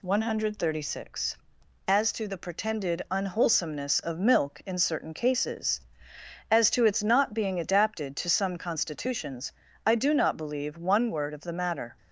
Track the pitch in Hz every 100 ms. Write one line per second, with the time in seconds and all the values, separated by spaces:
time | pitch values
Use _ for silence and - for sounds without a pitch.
0 | 180 208 220 220 214 214 165 156 143 127
1 | - - - - _ _ - _ - 202
2 | 220 - 208 185 180 165 220 220 190 170
3 | - 196 196 190 240 - 165 147 143 -
4 | 170 165 208 240 143 - - 180 - 165
5 | 160 - 240 262 151 113 - - - -
6 | - - - - - 226 208 - 226 202
7 | 214 247 269 220 202 185 160 196 214 -
8 | 139 139 180 - 190 180 175 160 - 151
9 | 254 247 143 135 - _ _ - - 233
10 | 262 302 175 160 156 147 147 160 170 208
11 | 240 160 147 147 175 170 180 156 117 -
12 | _